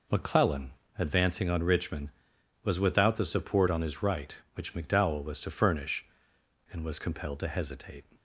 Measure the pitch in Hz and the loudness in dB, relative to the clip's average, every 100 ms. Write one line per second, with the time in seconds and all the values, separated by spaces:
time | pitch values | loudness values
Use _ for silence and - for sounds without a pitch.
0 | _ 98 - 160 113 69 67 - _ - | _ -2 2 4 4 0 -8 -16 _ -4
1 | 82 90 92 - 90 87 85 87 - 76 | 2 4 2 2 0 2 4 2 2 -8
2 | 71 _ _ _ _ _ 107 90 95 101 | -8 _ _ _ _ _ -4 2 4 6
3 | 104 110 95 98 - 98 92 82 80 - | 4 2 -2 -2 0 2 2 2 -2 -2
4 | 101 80 73 - _ - 85 87 78 98 | -2 -2 -8 -16 _ -10 -8 -8 0 2
5 | 92 76 76 71 - - 104 78 69 - | 2 -2 -6 -8 -8 2 2 2 -4 -8
6 | - _ _ _ _ _ _ 85 80 78 | -10 _ _ _ _ _ _ -8 -6 -4
7 | 87 78 78 69 85 90 73 69 - 71 | -6 -4 -6 -6 -4 -4 -6 -8 -12 -16
8 | _ _ | _ _